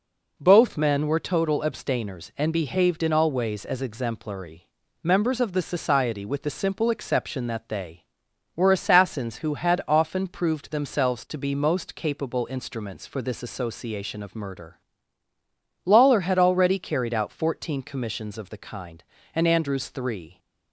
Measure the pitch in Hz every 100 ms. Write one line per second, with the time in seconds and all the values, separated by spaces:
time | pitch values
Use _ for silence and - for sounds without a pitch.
0 | _ _ _ _ 147 202 240 - 151 143
1 | 151 160 - 175 160 147 151 - - 123
2 | 104 92 - - 156 160 139 185 180 160
3 | 160 156 160 127 113 107 - 123 127 110
4 | 120 113 - 98 85 82 _ _ _ _
5 | 160 190 214 240 220 180 - 170 - 139
6 | 127 101 101 139 147 - 196 196 226 226
7 | - 135 - 135 120 113 _ 107 87 82
8 | _ _ _ _ _ - 185 190 - 180
9 | 185 - 117 - 156 139 175 175 - 156
10 | 160 190 190 - 170 156 - 151 143 -
11 | 127 120 - 143 139 139 151 180 - -
12 | 156 143 131 123 120 131 - 113 104 85
13 | - 139 123 120 120 - 120 - 117 104
14 | 98 104 101 110 101 92 82 _ _ _
15 | _ _ _ _ _ _ _ _ - 214
16 | 277 220 175 185 180 185 180 190 - 139
17 | 120 113 104 - 160 - - 139 - 135
18 | 117 - 107 107 98 107 - 104 87 82
19 | _ _ _ 160 170 165 143 135 - -
20 | 123 104 80 _ _ _ _